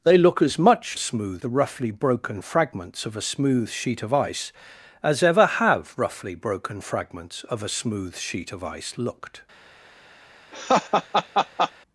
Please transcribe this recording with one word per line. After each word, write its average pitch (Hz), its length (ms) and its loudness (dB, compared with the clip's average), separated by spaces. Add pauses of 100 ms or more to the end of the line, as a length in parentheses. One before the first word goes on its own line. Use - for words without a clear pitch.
They 175 140 8
look 175 240 6
as 147 160 2
much 214 400 4
smooth 98 480 -4
the 127 100 -6
roughly 123 400 -2
broken 113 520 -2
fragments 101 640 -2
of 110 100 -8
a 101 60 -6
smooth 131 480 0
sheet - 340 -4
of 110 100 -2
ice - 380 -2 (500)
as 151 220 2
ever 175 220 6
have 160 520 0
roughly 101 380 -4
broken 98 440 -6
fragments 87 640 -8
of 107 200 -6
a 101 40 -6
smooth 98 480 -6
sheet - 360 -8
of 92 100 -12
ice 80 360 -10
looked. - 440 -8 (2500)